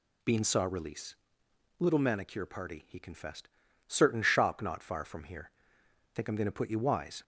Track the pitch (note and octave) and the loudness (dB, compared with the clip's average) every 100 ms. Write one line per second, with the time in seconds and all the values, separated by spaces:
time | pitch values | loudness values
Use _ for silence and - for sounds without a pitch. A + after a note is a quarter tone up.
0 | _ _ - A2+ G#2+ A2+ F#2 F#2 D#2 D2 | _ _ 2 2 4 2 2 -2 -6 -10
1 | - - _ _ _ _ _ _ F3 D#3 | -14 -18 _ _ _ _ _ _ 2 4
2 | C3+ G#2 F#2+ G#2+ F2+ - F2 D#2 - F#2 | 4 0 -4 -6 -6 -6 -8 -10 -12 -14
3 | - - D#2 - - _ _ _ _ - | -12 -10 -10 -12 -18 _ _ _ _ 4
4 | C#3+ A#2 G2+ - G#2 - G2 D#2+ - E2 | 4 6 2 4 4 2 -6 -6 -6 -6
5 | D2+ E2+ D#2 E2+ - _ _ _ _ _ | -6 -10 -10 -12 -14 _ _ _ _ _
6 | _ - A2+ G#2+ G2+ - B2 G#2+ C3 G2+ | _ -6 -2 0 0 -2 -2 0 0 0
7 | D2 - | -4 -12